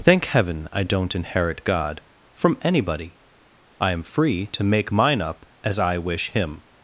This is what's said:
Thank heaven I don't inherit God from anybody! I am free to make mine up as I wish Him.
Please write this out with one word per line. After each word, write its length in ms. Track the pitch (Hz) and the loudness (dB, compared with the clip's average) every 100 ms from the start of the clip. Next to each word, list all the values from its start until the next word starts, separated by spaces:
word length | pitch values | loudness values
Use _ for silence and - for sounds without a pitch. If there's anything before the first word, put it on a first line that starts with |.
Thank 220 | - 185 | 6 4
heaven 420 | - 135 87 78 80 | 4 2 2 -4 -4
I 80 | 98 | -4
don't 320 | 90 98 92 | 0 0 0
inherit 500 | 92 87 95 85 80 | -4 -2 0 0 -2
God 380 | - 90 76 76 - _ _ | -2 0 -2 -8 -16 _ _
from 240 | - 175 151 | 0 0 2
anybody! 540 | 165 175 90 80 85 - _ _ _ _ _ _ | 0 0 0 -6 -8 -16 _ _ _ _ _ _
I 120 | 98 | -2
am 100 | 85 | -2
free 460 | 82 - 156 90 101 | -2 0 0 0 -4
to 160 | - | -2
make 280 | 101 107 101 | 2 2 2
mine 300 | 104 135 135 | 2 2 2
up 240 | 80 - - _ | -4 -8 -16 _
as 160 | 113 101 | -4 0
I 200 | 90 87 | 0 0
wish 320 | 85 85 - | -2 -4 -2
Him. 340 | 95 82 78 - _ | -2 -2 -6 -16 _